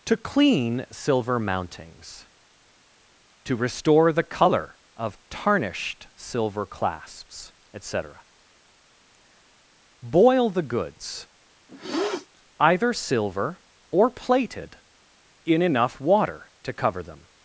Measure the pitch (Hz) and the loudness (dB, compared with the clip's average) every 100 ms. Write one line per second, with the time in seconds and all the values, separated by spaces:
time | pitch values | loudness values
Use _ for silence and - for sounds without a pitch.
0 | - 226 - 277 294 190 117 120 - - | 0 -2 0 4 4 4 0 -2 -6 -6
1 | - 131 120 123 104 92 90 - 82 78 | 0 2 2 -2 0 -2 -4 -12 -18 -20
2 | - - - _ _ _ _ _ _ _ | -20 -20 -20 _ _ _ _ _ _ _
3 | _ _ _ _ - 120 120 - 160 156 | _ _ _ _ -6 -2 -2 -2 4 6
4 | 165 156 160 - 175 110 76 - _ - | 6 2 -4 2 4 4 -2 -18 _ -8
5 | 113 - _ - 208 202 104 - - - | -8 -8 _ -4 0 0 0 -6 -10 -12
6 | - _ - 123 110 101 98 - 101 80 | -20 _ -6 -2 -2 -4 -8 -4 -4 -4
7 | - - - - - _ _ 104 - 101 | -16 -20 -20 -20 -20 _ _ -18 -6 -6
8 | 76 71 _ _ _ _ _ _ _ _ | -6 -18 _ _ _ _ _ _ _ _
9 | _ _ _ _ _ _ _ _ _ _ | _ _ _ _ _ _ _ _ _ _
10 | 120 151 240 262 240 180 139 117 78 - | 0 6 6 6 2 -2 -2 -4 -4 -10
11 | - - - _ _ _ _ - 370 311 | -16 -16 -18 _ _ _ _ -16 -8 -4
12 | 415 381 - _ _ - 151 180 240 226 | -4 -6 -12 _ _ 2 2 4 0 -4
13 | - 123 104 92 120 185 _ _ _ 170 | -2 -2 -2 -4 -6 -8 _ _ _ 2
14 | 240 - - 254 233 - 80 - _ _ | 2 0 0 0 0 -10 -14 -18 _ _
15 | _ _ _ _ - 160 180 127 120 - | _ _ _ _ 0 2 4 2 0 -2
16 | 135 208 135 78 - _ - - 123 90 | 2 2 2 -6 -20 _ -12 -2 -2 -2
17 | 85 76 - _ | -12 -18 -20 _